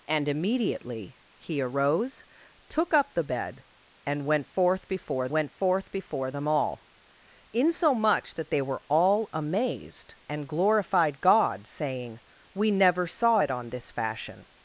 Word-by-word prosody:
And 150 -1 0
immediately 145 - -2 0.2
he 150 -4 -4
arose, 140 - 0 0.4
took 330 +2 0
up 290 -2 +4
the 170 - +1
bed, 145 - -5 0.4
and 145 0 -2
went 150 -1 +1
forth 185 0 +1
before 130 -9 -3
went 155 -1 0
forth 190 0 0
before 135 -9 -4
them 145 +2 -5
all; 150 -1 0 0.6
insomuch 265 - +2
that 160 -1 -6
they 140 - +2
were 135 -1 -4
all 190 +8 +4
amazed, 160 +11 -3
and 150 -1 -5
glorified 180 -3 +2
God, 180 - +4
saying: 125 -5 -3 0.4
"We 210 +2 +2
never 180 -3 +4
saw 230 +4 +3
it 145 -7 +2
on 125 -2 -4
this 125 -1 -4
fashion." 110 0 -5
155 Hz, 140 wpm, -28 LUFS, 140-200 Hz, 0.6 s, up